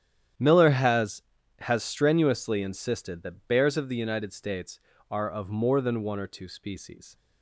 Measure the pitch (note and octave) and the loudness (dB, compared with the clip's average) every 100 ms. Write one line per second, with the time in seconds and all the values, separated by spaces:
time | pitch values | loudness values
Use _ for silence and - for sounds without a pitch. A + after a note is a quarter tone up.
0 | _ _ _ _ C3 F3 D#3+ C3 C3 A#2 | _ _ _ _ 6 8 8 6 2 2
1 | G#2+ - _ _ _ _ - A#2 - - | 0 -6 _ _ _ _ -2 -2 -2 0
2 | C#3+ E3 D3+ A#2+ - G#2 G2 F#2 - A2+ | 4 4 4 0 -2 -4 -4 -8 -6 -6
3 | - F2 F2 E2+ _ B2 C#3+ D3 C3+ A#2+ | -6 -12 -12 -16 _ 2 2 0 -4 -4
4 | A2 A2 G#2 - G#2 F#2 F2 - _ _ | -4 -4 -6 -10 -8 -8 -8 -20 _ _
5 | _ G#2 G#2 G#2 F#2 G#2+ A#2 C#3 B2 A#2 | _ -4 -4 -6 -6 -2 0 0 0 -4
6 | G#2 G2+ G2 - F#2 - G#2 F#2+ - E2+ | -4 -6 -8 -12 -16 -12 -12 -12 -14 -20
7 | - _ _ _ | -20 _ _ _